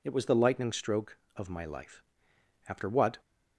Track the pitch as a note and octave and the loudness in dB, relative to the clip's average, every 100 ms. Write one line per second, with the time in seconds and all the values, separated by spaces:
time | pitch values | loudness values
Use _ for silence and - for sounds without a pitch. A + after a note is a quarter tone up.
0 | C#3+ C3+ A#2+ A#2+ A#2+ B2+ A#2+ - - G#2+ | -2 -2 2 4 4 2 -4 -4 -2 -2
1 | G#2 - _ - G2 E2+ E2 C#2 C#2 - | -2 -20 _ -12 -8 -8 -8 -10 -12 -20
2 | _ _ _ _ _ _ - - G2 B2 | _ _ _ _ _ _ -12 -6 0 2
3 | A2+ - _ _ _ | 2 0 _ _ _